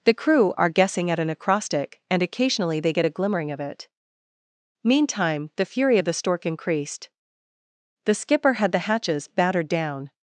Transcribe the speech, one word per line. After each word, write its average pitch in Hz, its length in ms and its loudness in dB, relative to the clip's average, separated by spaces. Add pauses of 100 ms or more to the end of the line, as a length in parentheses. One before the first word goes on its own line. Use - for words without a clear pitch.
"The 226 100 4
crew 254 440 4
are 175 120 2
guessing 175 420 2
at 160 80 0
an 160 100 0
acrostic, 165 800 -2
and 180 140 2
occasionally 180 560 -2
they 160 140 0
get 165 140 2
a 160 60 2
glimmering 180 420 -2
of 143 80 -8
it." - 280 -10 (960)
Meantime 190 720 0
the 190 100 0
fury 262 320 2
of 175 80 2
the 170 80 -2
stork 175 320 -2
increased. 160 640 -4 (960)
The 214 100 2
skipper 285 400 2
had 208 180 0
the 180 80 0
hatches 180 460 -2
battered 180 420 0
down. 147 420 -4 (200)